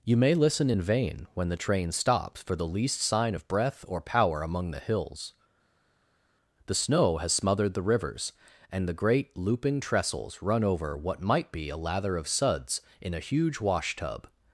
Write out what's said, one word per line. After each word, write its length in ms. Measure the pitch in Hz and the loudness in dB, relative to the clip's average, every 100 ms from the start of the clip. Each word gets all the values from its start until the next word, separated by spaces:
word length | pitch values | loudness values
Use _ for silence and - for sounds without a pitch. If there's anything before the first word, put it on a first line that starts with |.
You 140 | - 117 | 4 6
may 160 | 131 | 6
listen 380 | 170 151 - 139 | 6 4 4 2
in 120 | 104 | 2
vain 460 | 87 120 98 71 78 | 2 2 0 -4 -8
when 140 | - 87 | -2 -2
the 80 | 87 | -2
train 340 | - 98 87 | 0 0 0
stops 500 | - - 117 - - | 0 2 2 0 -12
for 140 | - | -4
the 120 | 85 82 | -2 0
least 340 | 95 131 - | 0 -2 -2
sign 340 | - 110 117 | 0 2 2
of 160 | - _ | -2 _
breath 340 | 98 131 - - | 0 0 -2 -6
or 140 | 87 | -6
power 420 | - 120 98 76 | 0 4 4 2
among 280 | 80 87 87 | -2 -2 -4
the 80 | 73 | -6
hills. 540 | - 107 78 - - _ _ _ _ _ _ _ _ _ _ _ _ _ - | -2 -2 -2 -10 -14 _ _ _ _ _ _ _ _ _ _ _ _ _ -6
The 80 | |
snow 440 | 95 - 156 117 80 | -4 2 4 4 2
has 140 | 82 | -2
smothered 420 | - 98 98 104 | 0 2 2 2
the 80 | 92 | 0
rivers, 500 | 92 117 80 - - _ - - - | 2 0 0 -6 -10 _ -20 -20 -8
and 160 | 95 90 | -4 -4
the 40 | |
great 440 | 82 107 131 139 - | 0 2 2 0 -4
looping 420 | 92 120 139 143 | -2 0 0 -2
trestles 640 | - 107 - 69 52 - | 0 0 0 -6 -8 -6
run 220 | 92 113 | 0 2
over 320 | 104 87 76 71 | 2 2 -2 -4
what 240 | 85 - | -4 -2
might 320 | 95 147 - | 0 0 0
be 160 | 82 73 | -8 -6
a 80 | 78 | -4
lather 400 | 82 95 101 87 | -4 -2 -2 -2
of 100 | 76 | -2
suds 540 | - 135 78 65 - _ _ | 0 0 0 -4 -8 _ _
in 140 | 95 | -6
a 60 | 85 | -6
huge 400 | - 143 165 143 | -2 0 0 0
wash 340 | 101 87 - | 0 0 -2
tub. 320 | - 73 53 - _ _ | -6 -8 -8 -14 _ _